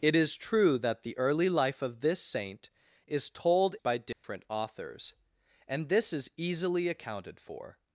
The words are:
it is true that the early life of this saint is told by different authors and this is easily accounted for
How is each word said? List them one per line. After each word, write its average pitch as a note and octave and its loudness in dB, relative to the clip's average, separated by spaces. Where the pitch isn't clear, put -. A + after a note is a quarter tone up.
it D3+ 4
is D#3 4
true F#3 4
that A2+ -2
the A#2 -8
early D3 2
life C#3+ 2
of A#2+ -6
this D#3 0
saint G2+ -6
is C#3+ -2
told F3+ 2
by B2 0
different - -10
authors G#2+ -8
and C#3+ -4
this G#3 2
is C#3 -4
easily F3 -2
accounted G#2 -8
for - -14